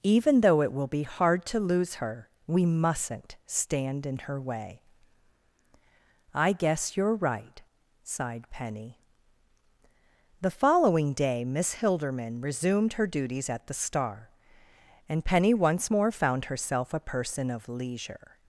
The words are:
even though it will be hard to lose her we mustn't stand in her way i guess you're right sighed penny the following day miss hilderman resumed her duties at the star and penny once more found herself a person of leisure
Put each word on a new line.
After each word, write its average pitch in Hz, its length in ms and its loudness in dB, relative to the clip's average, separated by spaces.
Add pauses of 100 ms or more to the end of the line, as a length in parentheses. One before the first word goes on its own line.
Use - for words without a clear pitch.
even 233 380 6
though 170 200 8
it 131 120 0
will 139 140 -2
be 147 160 -2
hard 175 420 2
to - 140 -2
lose 180 360 0
her 113 340 -8 (180)
we 175 180 4
mustn't 165 720 0 (100)
stand 139 600 -4
in 135 140 -4
her 139 220 -8
way 113 400 -8 (1500)
i 165 200 2
guess 160 440 0
you're 208 180 2
right 143 460 -4 (420)
sighed 117 460 -8
penny 110 480 -10 (1400)
the 190 80 0
following 196 640 4
day 127 320 0
miss 139 300 -2
hilderman 131 680 -2
resumed 190 520 0
her 220 120 0
duties 135 420 -4
at 117 200 -6
the - 80 -8
star 110 560 -4 (760)
and 160 160 -2
penny 185 300 4
once 175 380 2
more 214 220 2
found 131 340 0
herself 127 480 -4
a 156 60 -4
person 127 500 -4
of 117 180 -8
leisure 123 680 -10 (120)